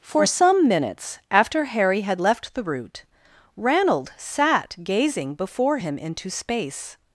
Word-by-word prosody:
For 305 -1 +2
some 360 -3 +5
minutes - - -2
after 315 -1 +4
Harry 210 -6 +1
had 190 -3 -3
left 220 +5 0
the 255 - -4
root 130 - -8 0.5
Ranald 340 - +1
sat 295 -8 0
gazing 195 - -1
before 250 - -1
him 150 - -6
into 165 +4 -9
space. 220 -8 -6
225 Hz, 135 wpm, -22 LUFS, 185-295 Hz, 0.5 s, some